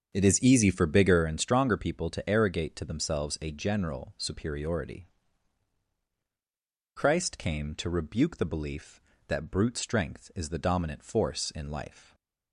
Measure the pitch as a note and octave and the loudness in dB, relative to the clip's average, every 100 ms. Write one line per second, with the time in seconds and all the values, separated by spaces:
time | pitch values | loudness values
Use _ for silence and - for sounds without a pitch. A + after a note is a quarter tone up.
0 | _ G#2 G2 F#2 B2+ C3 G2+ - E2+ G2 | _ 4 4 6 6 6 6 4 2 4
1 | F#2+ F2 D#2+ D#2+ - B2 C3+ F#2+ E2+ - | 6 6 4 -4 0 2 2 0 -2 -4
2 | E2 - - G#2+ G#2 E2+ D#2 - E2+ D#2 | -6 -4 0 2 2 0 -4 -6 -8 -6
3 | - D#2 D2 - D#2+ D2+ G2+ G#2 E2+ C2+ | -2 -2 -2 -6 -8 -4 -2 0 -2 -4
4 | - - - - D#2+ D2 D2+ E2+ C2 - | -10 -10 -10 -6 -6 -4 -2 -4 -6 -12
5 | - _ _ _ _ _ _ _ _ _ | -18 _ _ _ _ _ _ _ _ _
6 | _ _ _ _ _ _ _ _ _ - | _ _ _ _ _ _ _ _ _ 0
7 | C#3+ E3+ - - - D2+ D2 D#2+ F2 E2+ | 2 2 -2 -6 -4 -4 -6 -6 -4 -2
8 | D#2 A2 E3 - F2 D#2+ D2 C#2 - - | -2 0 0 0 -4 -2 -4 -8 -12 -20
9 | _ _ - C#2+ D#2+ F#2 A#2 - - A#2 | _ _ -6 -4 -2 0 0 -2 -2 -2
10 | D2 - - - D#2 E2 F2+ F2+ E2 C#2+ | -2 -6 -14 -10 -6 -2 0 0 -2 -6
11 | - A2+ E2 - - - D2 D2+ - - | -2 0 0 -2 -8 -8 -8 -8 -10 -16
12 | - _ _ _ _ | -20 _ _ _ _